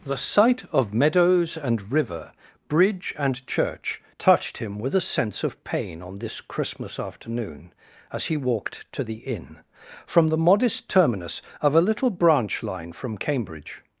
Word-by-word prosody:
The 140 -1 -3
sight 225 - +4
of 110 -6 +1
meadows 170 +5 +4
and 115 -9 -3
river, 115 - -1 0.4
bridge 180 +5 +2
and 135 -2 -1
church, - - -2 0.2
touched - - +3
him 105 -2 -6
with 130 - -2
a 190 -1 +2
sense 105 - -1
of - - -4
pain 80 +1 -4
on 90 +1 -10
this 110 +2 -6
Christmas - - -5
afternoon, 100 -8 -7 0.4
as - - -3
he 160 - 0
walked 125 -7 -3
to 140 - -2
the 110 -2 -7
inn, 125 -2 -7 0.5
from 160 -2 +4
the 160 +1 +1
modest 200 +7 +3
terminus 120 - +2 0.2
of 145 0 +3
a 165 - +8
little 220 +7 +2
branch 160 - +2
line 85 -2 -6
from 105 +7 -6
Cambridge. 95 - -4
135 Hz, 160 wpm, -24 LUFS, 105-170 Hz, 0.5 s, a